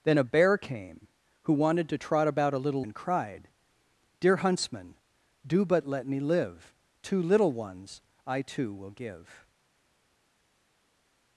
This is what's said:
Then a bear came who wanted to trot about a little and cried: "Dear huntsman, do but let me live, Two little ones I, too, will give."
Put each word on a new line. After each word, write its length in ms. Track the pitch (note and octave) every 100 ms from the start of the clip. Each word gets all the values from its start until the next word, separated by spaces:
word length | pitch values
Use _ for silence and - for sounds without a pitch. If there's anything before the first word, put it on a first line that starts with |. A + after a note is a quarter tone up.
Then 140 | D#3 D3
a 60 |
bear 340 | B2 D3+ F#3 G3+
came 500 | - A#2+ F#2 E2 - _ _ _
who 100 | -
wanted 360 | D3 D#3 E3+ D#3+
to 80 | D3
trot 300 | - D#3 D#3
about 260 | C#3+ C#3+
a 60 | C3+
little 240 | C#3+ C#3
and 140 | A2
cried: 540 | - - F3+ G#2+ F2 - _ _ _ _ _ _ _
"Dear 180 | F3+ F3+
huntsman, 600 | F#3 F#3 - G#2+ F2+ - _ _ _ _ C3
do 200 | F3 F#3
but 200 | F3 C#3+
let 200 | C3+ B2+
me 120 | C3+
live, 560 | C#3+ F3 A2 E2+ - _ _ _
Two 200 | - F#3+
little 300 | E3 G#3 F#3+
ones 480 | A#2 G#2 F2+ G2 - _ _ -
I, 140 | C3
too, 340 | C3+ - A#2
will 180 | G2+ G2
give." 540 | G2 A#2+ E2+ E2+ - _ _ _ _ _ _ _ _ _ _ _ _ _ _ _ _ _ _ _